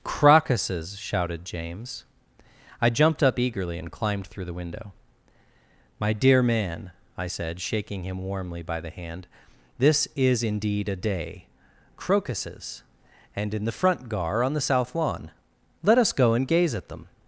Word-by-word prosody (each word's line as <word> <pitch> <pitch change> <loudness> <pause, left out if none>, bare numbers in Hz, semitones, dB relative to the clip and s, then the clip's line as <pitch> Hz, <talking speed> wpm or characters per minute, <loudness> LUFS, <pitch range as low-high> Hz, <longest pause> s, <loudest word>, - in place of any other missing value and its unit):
"Crocuses," 120 - +4
shouted 85 -4 -3
James. 85 +6 -8 0.8
I 115 - +6
jumped 150 +6 +3
up 135 -3 +4
eagerly 100 -9 -2
and 85 -1 -9
climbed 105 -3 -3
through 95 -1 -10
the 90 - -7
window. 90 +4 -9 1.1
"My 105 +1 +1
dear 130 +4 +6
man," 105 -7 -1 0.3
I 90 - -4
said, 85 0 -5
shaking 100 -1 -4
him 95 0 -6
warmly 95 -3 -6
by 85 0 -4
the 80 0 -9
hand, 85 +2 -10 0.5
"this 150 +3 +5
is 130 -3 +3
indeed 105 -1 -2
a 100 - -2
day. 95 -2 -5 0.5
Crocuses! 180 - -3 0.5
And 105 +1 -4
in 105 0 -3
the 115 - -2
front 180 -4 +1
gar 105 +1 -1
on 135 - -1
the 150 - -1
South 125 -1 +1
Lawn! 155 - -2 0.5
Let 225 +4 +6
us 235 - +5
go 120 -4 +4
and 125 +3 +1
gaze 170 +1 +3
at - - -7
them." - - -14
105 Hz, 155 wpm, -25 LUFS, 90-130 Hz, 1.1 s, I